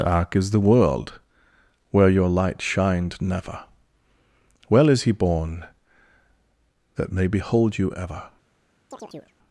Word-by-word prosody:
Dark 85 Hz, +2 st, -1 dB
is 95 Hz, 0 st, +1 dB
the 105 Hz, -1 st, +1 dB
world, 105 Hz, -, +2 dB, 0.7 s
where 100 Hz, -1 st, +5 dB
your 95 Hz, -1 st, +2 dB
light 90 Hz, +1 st, -1 dB
shined 90 Hz, -2 st, -2 dB
never; 95 Hz, 0 st, -7 dB, 1.0 s
Well 150 Hz, +2 st, +5 dB
is 130 Hz, -3 st, +3 dB
he 115 Hz, -, +2 dB
born, 85 Hz, -4 st, -3 dB, 1.3 s
that -, -, -6 dB
may 95 Hz, 0 st, -1 dB
behold 105 Hz, +3 st, -1 dB
you 95 Hz, -1 st, -2 dB
ever. 90 Hz, -1 st, -12 dB
95 Hz, 115 wpm, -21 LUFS, 90-100 Hz, 1.3 s, where